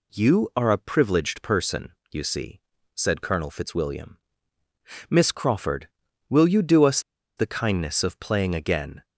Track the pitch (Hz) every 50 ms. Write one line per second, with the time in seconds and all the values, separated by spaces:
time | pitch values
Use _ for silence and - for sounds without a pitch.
0 | _ _ - 104 104 123 170 214 226 - _ 123 123 113 104 101 _ - - 156
1 | 135 101 92 85 76 - - - - - 110 92 - - - - - - _ _
2 | _ _ - 73 73 - - 71 64 - - _ _ _ _ _ _ _ _ -
3 | - 101 85 - - - 98 90 78 71 - - - - - 85 78 71 69 73
4 | 80 - - _ _ _ _ _ _ _ _ _ _ _ _ _ _ - - -
5 | - _ - 170 165 - - - - 143 110 95 - 80 71 67 - _ _ _
6 | _ _ _ _ _ _ 127 147 165 175 185 214 180 147 165 160 147 139 135 -
7 | - _ _ _ _ _ _ - 113 - - - 117 110 98 90 80 73 - -
8 | - - - _ - - 110 101 98 90 87 80 78 - 87 76 71 69 - -
9 | _ _ _